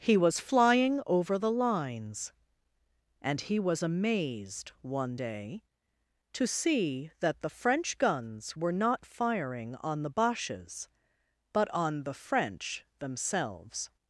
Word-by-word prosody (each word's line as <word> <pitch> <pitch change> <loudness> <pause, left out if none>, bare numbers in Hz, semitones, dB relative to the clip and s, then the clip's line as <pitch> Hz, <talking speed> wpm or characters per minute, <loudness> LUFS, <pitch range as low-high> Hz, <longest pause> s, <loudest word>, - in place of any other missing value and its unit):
He 225 -3 +7
was 170 -3 +5
flying 255 +2 +6
over 180 +2 +2
the 220 +2 +1
lines, 135 - -1 0.9
and 140 +1 -1
he 210 0 0
was 175 -5 0
amazed, 165 - -1
one 130 -1 -4
day, 115 - -7 0.7
to 255 - 0
see 170 - +1
that 165 -4 0
the 155 - -3
French 255 - +1
guns 115 - -1
were 170 +2 -1
not 225 +7 +1
firing 130 - -3
on 155 0 -4
the 150 - -4
boches 220 - -1 0.6
but 210 0 +3
on 155 -4 -1
the 140 - -5
French - - -2
themselves. 130 -4 -3
165 Hz, 125 wpm, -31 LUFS, -, 0.9 s, He